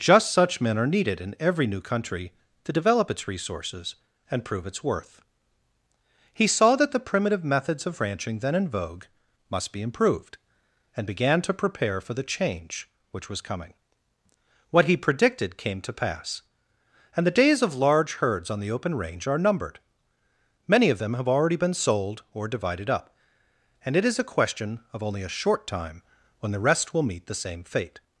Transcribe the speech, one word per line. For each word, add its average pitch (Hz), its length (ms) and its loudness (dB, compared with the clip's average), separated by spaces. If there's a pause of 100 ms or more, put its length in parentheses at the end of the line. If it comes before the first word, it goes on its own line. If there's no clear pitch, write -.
Just 208 320 6
such 180 260 4
men 113 200 2
are 120 80 2
needed 143 340 0
in 95 180 -8
every 160 280 2
new 98 120 -2
country 92 520 -4 (320)
to 156 100 -6
develop 208 380 4
its - 180 -4
resources - 680 -8 (360)
and 123 140 -4
prove 92 200 -4
its - 160 -10
worth. 110 380 -6 (1120)
He 220 160 2
saw 233 300 6
that 285 140 2
the 240 140 -2
primitive 202 380 0
methods 143 420 0
of 175 140 -6
ranching 104 400 -2
then 139 160 0
in 190 140 0
vogue 87 340 -4 (460)
must - 240 -4
be 101 80 -6
improved, 120 560 -2 (580)
and 107 100 -4
began 123 380 0
to - 180 -4
prepare 104 400 -2
for - 140 -10
the 127 140 -6
change 85 600 -6 (220)
which - 180 -12
was 101 120 -8
coming. 87 340 -10 (960)
What 170 140 6
he 170 120 4
predicted 151 640 0
came 98 220 -4
to - 200 -10
pass, 85 420 -6 (720)
and 170 100 2
the 175 140 4
days 285 200 4
of 185 140 0
large 147 400 2
herds 110 380 -2
on 104 80 -4
the 101 100 -6
open 139 240 -4
range 85 320 -6
are 139 120 0
numbered. 175 420 -2 (880)
Many 214 220 6
of 107 100 0
them 107 160 -2
have 127 140 0
already 156 280 4
been 180 160 0
sold 107 500 -2 (120)
or 107 140 -6
divided 98 420 -4
up, - 260 -4 (680)
and 131 140 -2
it 190 80 4
is 240 140 0
a 240 140 -4
question 113 480 -2 (120)
Of 110 100 -8
only 101 200 -4
a 90 160 -8
short 214 280 0
time 82 360 -8 (380)
when 107 120 -2
the 101 80 -4
rest 147 320 2
will 156 160 0
meet 87 200 -8
the - 140 -8
same 87 220 -8
fate. - 360 -6 (200)